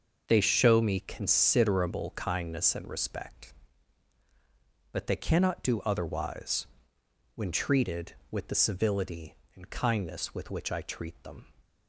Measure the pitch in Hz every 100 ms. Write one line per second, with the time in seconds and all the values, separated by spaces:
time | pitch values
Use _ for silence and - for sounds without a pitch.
0 | _ _ _ 113 - - 120 113 113 95
1 | - - 101 - - 131 107 95 87 92
2 | 87 - - 90 85 80 - - 85 82
3 | - - - - - - - _ _ _
4 | _ _ _ _ _ _ _ _ _ 98
5 | - 98 - 160 185 - - 113 110 98
6 | 85 80 78 - - - - - _ _
7 | _ _ _ - 98 - - 139 110 85
8 | 85 - - 104 - - - 92 107 101
9 | 92 85 80 - _ - - - 123 113
10 | 85 82 - 95 - 92 - 85 - -
11 | 82 - 82 78 - - _ _